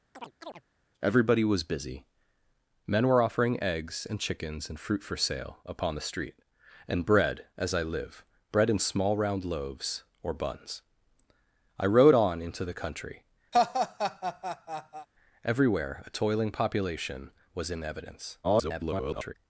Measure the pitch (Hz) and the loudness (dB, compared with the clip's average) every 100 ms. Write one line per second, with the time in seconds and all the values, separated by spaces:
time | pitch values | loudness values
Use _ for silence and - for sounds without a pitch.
0 | _ 254 247 _ 320 - _ _ _ _ | _ -20 -20 _ -16 -16 _ _ _ _
1 | 104 117 117 117 107 98 82 78 69 65 | 4 4 6 4 4 2 0 -6 -6 -12
2 | _ _ _ _ _ _ _ _ - 101 | _ _ _ _ _ _ _ _ 0 2
3 | 127 127 117 - 120 123 95 82 82 - | 6 4 4 2 0 0 -2 -2 -6 -10
4 | - 107 - 95 78 78 - 80 - 104 | -8 -6 -4 -4 -6 -8 -8 -10 -2 -2
5 | - 85 - 67 - - - 90 87 76 | -2 -4 -2 -2 -6 -12 -12 -4 -4 -2
6 | - - 71 _ _ _ - - - 90 | -6 -6 -8 _ _ _ -20 -20 -4 -2
7 | 87 104 78 62 - - 92 90 82 82 | 4 6 6 0 -12 -6 -2 0 -2 -4
8 | 64 - _ _ _ 104 113 101 - 98 | -6 -14 _ _ _ 2 4 2 0 0
9 | 98 104 104 98 87 80 69 69 - - | 0 2 0 0 -2 -4 -6 -8 -8 -10
10 | _ _ 87 73 71 - - - _ _ | _ _ -6 -4 -4 -6 -12 -14 _ _
11 | _ _ _ _ _ _ _ - 98 113 | _ _ _ _ _ _ _ -2 4 8
12 | 147 127 101 85 85 - 90 - 82 78 | 8 8 4 0 -6 -6 -8 -6 -8 -8
13 | - - _ _ _ 240 226 262 220 - | -12 -16 _ _ _ 2 2 0 -4 -2
14 | 202 - 185 170 185 165 - 156 - 156 | -6 -4 -8 -8 -10 -10 -10 -12 -12 -18
15 | - _ _ _ 113 117 131 92 69 69 | -18 _ _ _ -4 2 4 2 -2 -8
16 | - - 107 107 107 - 110 107 95 80 | -12 -2 0 2 -2 0 -2 0 -2 -4
17 | - 67 67 _ _ - 82 85 78 76 | -8 -10 -12 _ _ -8 -6 -4 -6 -8
18 | - - - - 90 110 - 82 82 95 | -12 -14 -16 -6 2 2 2 -4 -2 -2
19 | 69 - - - | -4 -6 -8 -12